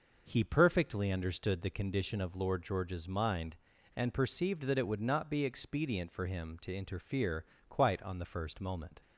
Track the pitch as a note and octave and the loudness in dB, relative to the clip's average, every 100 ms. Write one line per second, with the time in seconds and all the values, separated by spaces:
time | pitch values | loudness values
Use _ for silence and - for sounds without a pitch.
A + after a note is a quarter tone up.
0 | _ - - A#2+ G#2+ - F3 F3+ D#3 G2+ | _ -20 0 2 4 6 6 6 0 0
1 | G2+ F#2 F#2 F2 G#2+ F2+ F2+ - G2 G2 | 2 2 0 0 0 0 -2 -2 0 0
2 | F#2 G#2 F2+ F#2 F#2+ F#2 - F#2+ F2 F2 | 0 -2 -2 0 0 0 0 -2 -2 -4
3 | E2+ F#2+ A2+ F2+ E2 - _ _ - - | -2 0 2 0 -4 -10 _ _ -12 -4
4 | A#2+ - C3 - F3+ F3+ C3+ C3+ G2+ G#2 | -2 0 -2 0 -2 0 0 0 2 0
5 | A#2 D3+ D#3+ D3+ C3+ - - D3 D3+ G2 | 0 0 0 0 0 -4 -6 -2 0 -2
6 | E2+ - F#2 F#2 D#2+ E2 - F#2 F#2+ F2+ | -4 -4 -2 -2 -4 -8 -6 -6 -4 -8
7 | - C#3 G2+ D#2+ - - - - B2+ F#2 | -4 0 0 0 -6 -20 -10 2 4 4
8 | G2 F2+ F2 F2+ D#2+ - F#2 F#2 D2+ - | -4 -6 -4 -6 -6 -6 -4 -4 -8 -14
9 | - | -20